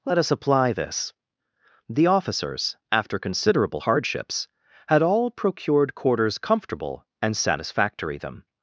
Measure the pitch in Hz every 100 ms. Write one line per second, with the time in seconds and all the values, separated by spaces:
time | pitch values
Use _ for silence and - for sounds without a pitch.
0 | - 175 156 143 - 135 127 98 73 -
1 | - _ _ _ _ _ _ _ - 123
2 | 170 190 151 - 73 67 - - _ 110
3 | - 98 101 90 208 175 101 76 - -
4 | - - - - - _ _ _ - 151
5 | 165 214 240 - 202 185 - 147 139 -
6 | 135 117 110 - - 220 - 73 76 67
7 | _ _ 110 107 101 76 - - 104 -
8 | 82 73 69 64 _ _